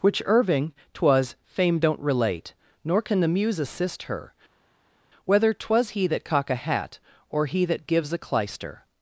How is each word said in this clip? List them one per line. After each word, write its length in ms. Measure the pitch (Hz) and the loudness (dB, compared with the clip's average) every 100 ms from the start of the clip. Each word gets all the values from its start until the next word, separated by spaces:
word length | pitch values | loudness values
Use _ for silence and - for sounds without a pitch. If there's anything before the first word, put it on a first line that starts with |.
Which 200 | 196 - | 2 0
Irving 480 | - 226 196 143 156 _ _ | 2 2 4 0 0 _ _
'twas, 420 | - 160 131 127 - | 0 4 4 2 -8
fame 340 | _ - 180 170 | _ 0 2 4
don't 200 | 156 143 | 2 0
relate, 540 | 147 127 113 87 - _ _ _ | -2 0 0 -2 -10 _ _ _
Nor 180 | 156 185 | -2 -2
can 180 | - 196 | 0 0
the 80 | 165 | 2
Muse 320 | 180 214 175 | 0 0 -2
assist 440 | 143 - 180 - | -6 -4 -6 -6
her; 300 | - 92 - _ _ _ _ _ _ _ _ _ | -8 -8 -8 _ _ _ _ _ _ _ _ _
Whether 280 | - 202 220 | 0 2 2
'twas 380 | 214 - 220 240 | 0 0 0 2
he 160 | 208 185 | -2 0
that 180 | 135 | -2
cock 240 | - 147 139 | 0 -2 0
a 60 | |
hat, 440 | 123 160 123 78 - _ _ _ | -4 -2 -2 -4 -14 _ _ _
Or 180 | 151 147 | -4 -2
he 180 | 180 | 0
that 220 | 170 160 - | 0 -2 0
gives 260 | 165 147 | 0 0
a 60 | 165 | -8
clyster. 640 | - 120 104 - 78 - _ _ | -2 -2 -2 -8 -12 -14 _ _